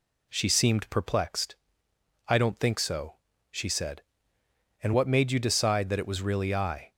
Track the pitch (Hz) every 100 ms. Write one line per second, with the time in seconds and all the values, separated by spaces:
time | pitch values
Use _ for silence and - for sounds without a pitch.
0 | _ _ _ - 104 - 120 110 - 107
1 | - 110 87 - - - _ _ _ _
2 | _ _ - 117 117 101 123 110 - 80
3 | 73 _ _ _ _ - 95 - 78 71
4 | _ _ _ _ _ _ _ _ 110 110
5 | 131 131 135 127 117 - 113 104 98 98
6 | 95 95 98 101 98 98 95 73 -